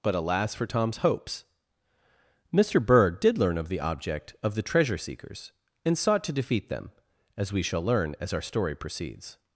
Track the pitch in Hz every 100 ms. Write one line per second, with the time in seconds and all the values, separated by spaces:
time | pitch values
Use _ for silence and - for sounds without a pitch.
0 | 107 90 82 92 107 - 113 120 113 -
1 | 170 120 - - _ _ _ _ _ _
2 | _ _ _ _ _ 170 214 160 113 123
3 | 95 90 214 226 95 82 80 90 78 76
4 | - 76 - - 110 104 - 165 139 90
5 | - 62 - - - _ _ _ 165 165
6 | - 208 - 139 123 110 - 58 50 _
7 | _ _ _ - 98 98 90 85 90 120
8 | 80 73 87 85 - 117 87 71 76 -
9 | 78 50 - - _